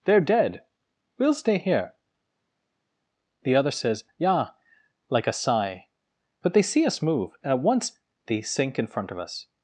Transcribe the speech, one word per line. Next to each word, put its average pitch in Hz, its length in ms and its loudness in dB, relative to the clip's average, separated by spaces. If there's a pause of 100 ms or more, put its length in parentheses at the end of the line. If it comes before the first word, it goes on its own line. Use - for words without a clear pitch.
(They're 202 140 6
dead. 139 440 0 (540)
We'll 285 160 2
stay 214 240 0
here.) 135 360 0 (1500)
The 127 120 2
other 139 160 2
says, 110 340 -4 (140)
"Yeah," 165 300 0 (600)
like 120 180 0
a 110 60 0
sigh. 101 540 -2 (560)
But 175 100 0
they 214 100 6
see 320 220 0
us - 160 -2
move, 151 300 0 (120)
and 139 100 0
at 127 80 2
once 226 380 0 (280)
they 107 140 -2
sink 135 380 -4
in 113 80 -2
front 98 240 -6
of 92 80 -8
us. - 280 -12 (160)